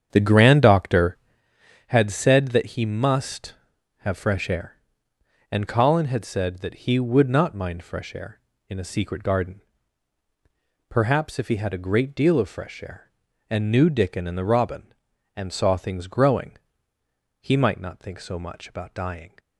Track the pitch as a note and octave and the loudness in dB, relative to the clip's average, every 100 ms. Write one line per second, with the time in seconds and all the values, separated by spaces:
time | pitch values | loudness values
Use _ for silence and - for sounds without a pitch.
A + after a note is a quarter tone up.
0 | _ A#2 G2+ G#2+ A#2+ D3 B2 G2 - F2+ | _ 0 4 6 8 8 8 6 4 0
1 | F2 - _ _ _ _ _ _ _ A#2+ | 0 -4 _ _ _ _ _ _ _ 0
2 | G#2 - - C3+ C3+ A#2+ A2 - A2 G#2+ | 2 0 4 4 4 -2 -2 -6 -4 0
3 | C#3 C3+ - - - - _ _ _ _ | 0 0 -4 -14 -16 -20 _ _ _ _
4 | G#2 F#2 A2 F#2+ - F2 - _ _ _ | -8 -4 -2 -2 -2 -6 -6 _ _ _
5 | _ _ _ _ _ G#2 G#2 A#2 C3 E3 | _ _ _ _ _ -4 -2 2 4 2
6 | D3 B2 - - F#2 F#2 F#2 - - B2 | 0 -4 -4 -4 -4 -4 -12 -8 -2 0
7 | B2 B2+ C3+ B2+ E3+ G2+ F#2 F2 - - | 2 2 4 2 0 -4 -6 -8 -10 -10
8 | - - F#2 - _ _ _ F#2+ F2+ - | -10 -14 -14 -18 _ _ _ -10 -6 -6
9 | G2+ F2+ G2+ F#2+ F2+ G2 _ _ _ _ | -4 -4 -2 -2 -2 -10 _ _ _ _
10 | _ _ _ _ _ _ _ _ _ A#2 | _ _ _ _ _ _ _ _ _ -2
11 | A2 D3 D#3 - A2+ G#2+ G#2 F#2 F#2 G#2+ | 2 0 -2 -8 -4 -4 -4 -6 -2 0
12 | C3+ C#3+ D#3 D#3 F#2+ - - - - F#2 | -2 0 2 2 -2 -8 -14 -16 -18 -18
13 | _ _ _ _ _ A2 G#2+ A#2 E3+ B2+ | _ _ _ _ _ -2 2 4 4 4
14 | F#2 F#2 F2 F2+ F#2 A#2+ A#2 - _ _ | -2 -2 -6 -4 0 0 0 -6 _ _
15 | _ _ _ - F#2+ - G2+ F#2 - F#2 | _ _ _ -12 -10 0 0 0 -2 -8
16 | F#2 - C#3 A2+ - _ _ _ _ _ | -6 2 2 2 -4 _ _ _ _ _
17 | _ _ _ _ - C3+ A#2+ F2+ F#2 - | _ _ _ _ -2 2 2 -2 -10 -12
18 | - F2 - F2 E2+ - - F#2+ F2+ - | -14 -14 -10 -10 -10 -14 -14 -12 -12 -8
19 | F2+ E2+ D#2+ _ _ | -8 -8 -16 _ _